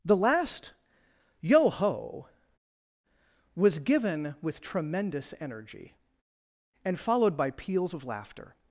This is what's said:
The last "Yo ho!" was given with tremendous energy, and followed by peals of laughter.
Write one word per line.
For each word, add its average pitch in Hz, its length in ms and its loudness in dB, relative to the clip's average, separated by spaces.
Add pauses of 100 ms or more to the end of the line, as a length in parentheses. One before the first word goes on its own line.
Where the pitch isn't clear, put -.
The 196 120 6
last 262 580 0 (680)
"Yo 262 280 6
ho!" - 580 -2 (1300)
was 175 240 4
given 156 640 0
with 160 200 -4
tremendous 165 760 -4
energy, 113 540 -12 (920)
and 185 160 -2
followed 226 380 2
by 139 140 0
peals 180 420 -2
of 147 100 -10
laughter. 107 520 -10 (140)